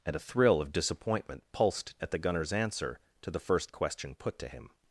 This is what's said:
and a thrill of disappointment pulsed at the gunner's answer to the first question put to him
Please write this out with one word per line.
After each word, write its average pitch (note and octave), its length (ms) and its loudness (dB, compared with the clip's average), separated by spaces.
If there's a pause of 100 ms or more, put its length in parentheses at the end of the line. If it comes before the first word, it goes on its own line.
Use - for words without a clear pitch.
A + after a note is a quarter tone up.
and D2+ 100 -4
a D#2 100 -6
thrill A#2 360 6
of C#2+ 100 -4
disappointment - 800 -2
pulsed - 500 0
at - 100 -6
the F2+ 60 -2
gunner's E2+ 360 0
answer G#2 460 -2 (220)
to - 80 -10
the E2+ 100 -4
first - 320 2
question C#2+ 440 -4
put - 240 -8
to C2 80 -8
him - 240 -14 (180)